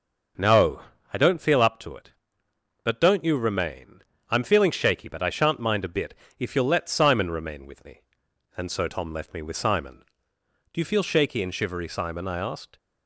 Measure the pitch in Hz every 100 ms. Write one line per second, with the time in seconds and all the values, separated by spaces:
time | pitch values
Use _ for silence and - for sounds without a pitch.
0 | _ _ _ - 98 110 85 69 - _
1 | _ 98 156 185 - 139 113 - - 67
2 | - _ _ _ _ _ _ _ - 113
3 | 170 202 165 147 113 98 85 65 64 -
4 | _ _ _ 120 123 208 190 - 110 92
5 | - - 90 - 151 151 113 107 92 92
6 | 78 - - _ 123 139 127 165 - -
7 | 151 120 90 82 80 73 69 69 73 -
8 | _ _ _ _ _ - 92 - 85 -
9 | 82 78 - 85 78 80 113 95 65 65
10 | _ _ _ _ _ _ _ - 165 208
11 | 180 165 147 117 90 - 95 90 85 -
12 | 85 82 92 87 107 151 - _ _ _